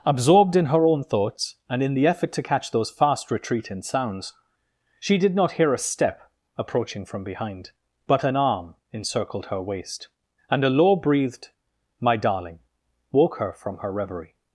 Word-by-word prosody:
Absorbed 170 +8 +6
in 180 -2 +5
her 160 +3 +4
own 160 -4 +3
thoughts, 100 -5 -2
and 125 +1 -1
in 135 0 -1
the 135 +3 +3
effort 170 -1 +1
to 150 - -3
catch 140 -2 -2
those 110 -1 0
fast 145 -2 +1
retreating 110 -6 -4
sounds, 110 -8 -4 0.7
she 200 - +3
did 195 0 +2
not 185 -4 +2
hear 160 -3 +3
a - - 0
step - - -2 0.3
approaching 100 -2 -4
from 100 +1 -10
behind; 95 -1 -9 0.4
but 135 - +3
an 135 -2 0
arm 100 -12 0 0.2
encircled - - -5
her 100 - -5
waist, 95 -1 -8 0.4
and 135 - +2
a 135 - +4
low 170 +9 +6
breathed 140 -7 0 0.5
"My 120 -1 +3
darling" 90 -6 -3 0.5
woke - - +3
her - - -3
from - - -10
her 100 - -6
reverie. 95 -4 -8
130 Hz, 170 wpm, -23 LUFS, 100-155 Hz, 0.7 s, Absorbed